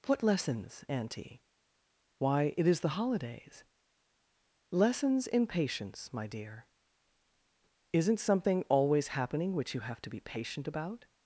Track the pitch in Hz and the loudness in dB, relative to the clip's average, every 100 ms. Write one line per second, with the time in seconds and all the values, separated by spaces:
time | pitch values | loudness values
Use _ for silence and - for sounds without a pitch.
0 | - 269 220 196 - 117 104 - - 135 | 0 2 4 2 2 -2 -6 -14 -6 -4
1 | 113 - - 123 _ _ _ _ _ _ | -4 -8 -12 -18 _ _ _ _ _ _
2 | _ _ 135 143 147 - 170 165 160 160 | _ _ 0 2 2 4 4 4 2 0
3 | 240 233 117 117 - - - _ _ _ | -2 -2 -4 -10 -18 -20 -20 _ _ _
4 | _ _ _ _ _ _ _ 175 220 247 | _ _ _ _ _ _ _ 4 4 4
5 | 277 262 - 240 226 175 139 - 98 - | 2 2 2 0 2 0 0 -2 -8 -10
6 | - 120 107 110 107 110 - _ _ _ | -10 -8 -8 -8 -10 -14 -20 _ _ _
7 | _ _ _ _ _ _ _ _ _ 165 | _ _ _ _ _ _ _ _ _ 2
8 | 170 220 - 196 196 185 - 139 139 147 | 2 2 2 2 4 0 2 4 4 2
9 | 139 139 123 151 185 180 123 127 110 113 | 0 -4 -2 -2 -2 -2 -4 -6 -6 -10
10 | - - - - - - 139 156 165 233 | -10 -12 -8 -8 -6 -6 -6 -6 -6 -10
11 | - _ | -16 _